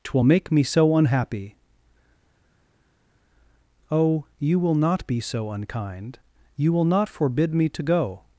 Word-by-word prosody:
'Twill 130 -3 0
make 165 +9 +4
me 150 -3 +4
so 160 +4 +3
unhappy! 120 -9 0 2.3
Oh, 160 -1 +1
you 160 +5 +1
will 170 -3 +1
not 165 +4 0
be 125 -3 -2
so 110 -1 -6
unkind? 105 +2 -9 0.4
You 150 +3 +1
will 170 0 +1
not 195 +5 +1
forbid 155 - -1
me 160 -1 +2
to 155 - -8
go?" 150 - -1
150 Hz, 135 wpm, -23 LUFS, 120-165 Hz, 2.3 s, make